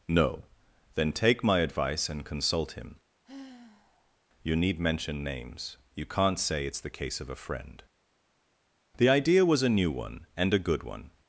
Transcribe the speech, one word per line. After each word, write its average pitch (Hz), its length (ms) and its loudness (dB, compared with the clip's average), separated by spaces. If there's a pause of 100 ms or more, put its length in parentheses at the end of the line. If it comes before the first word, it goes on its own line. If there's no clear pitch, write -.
"No." 82 360 4 (520)
"Then 78 160 0
take 117 320 2
my 98 160 4
advice 78 500 -2
and 73 160 -8
consult 73 480 -4
him. - 240 -14 (1500)
You 80 140 0
need 87 220 0
mention 80 440 -2
names. 64 540 -10 (180)
You 78 100 -8
can't 95 340 0
say 71 280 -2
it's - 140 -8
the 73 100 -10
case - 300 -8
of 65 100 -10
a 64 60 -8
friend." - 460 -10 (1120)
The 123 120 6
idea 156 360 6
was 151 180 4
a 127 60 4
new 95 220 4
one 58 360 -8 (100)
and 92 160 2
a 101 60 4
good 80 240 0
one. 53 280 -12 (180)